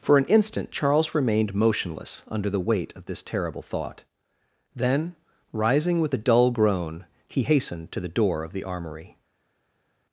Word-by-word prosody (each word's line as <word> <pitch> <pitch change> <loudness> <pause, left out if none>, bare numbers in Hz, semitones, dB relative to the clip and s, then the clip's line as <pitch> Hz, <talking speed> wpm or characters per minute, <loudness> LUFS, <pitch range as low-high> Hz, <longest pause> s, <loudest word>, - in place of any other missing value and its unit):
For 145 - +6
an 135 - +3
instant 215 +2 +2
Charles 150 +2 +2
remained 110 -8 +1
motionless 100 -6 -1
under 105 -2 -2
the 100 -2 -2
weight 105 -7 0
of - - -16
this - - -5
terrible - - -4
thought. - - -7 0.7
Then, 140 +8 0 0.4
rising 145 +11 +2
with 155 - 0
a - - +2
dull 120 +2 +5
groan, 95 -7 0 0.2
he 130 - -1
hastened 120 - 0
to - - -4
the 90 -2 -7
door 95 -8 +1
of 80 - -12
the 95 - -6
armory. 85 -4 -9
110 Hz, 160 wpm, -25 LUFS, 90-140 Hz, 0.7 s, For